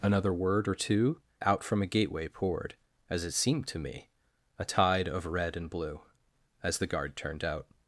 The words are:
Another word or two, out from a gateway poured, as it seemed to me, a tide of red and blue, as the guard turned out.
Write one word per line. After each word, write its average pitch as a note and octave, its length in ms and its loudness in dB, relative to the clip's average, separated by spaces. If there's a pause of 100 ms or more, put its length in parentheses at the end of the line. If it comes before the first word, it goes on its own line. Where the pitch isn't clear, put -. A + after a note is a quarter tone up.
Another G2+ 320 2
word F#2 340 2
or G2 80 0
two, A#2 460 2 (200)
out G2 220 2
from G#2 180 2
a G2 40 2
gateway F2 420 0
poured, - 460 -2 (360)
as F2 140 0
it E2+ 80 -6
seemed C3+ 360 0
to - 100 -8
me, C#2 320 -8 (480)
a G2+ 60 -4
tide F#2 440 4
of E2 180 -2
red E2+ 300 -2
and E2+ 120 -6
blue, D2+ 340 -6 (600)
as F#2 160 0
the F#2+ 80 0
guard D2 300 -4
turned D2+ 280 -6
out. D#2 220 -4 (220)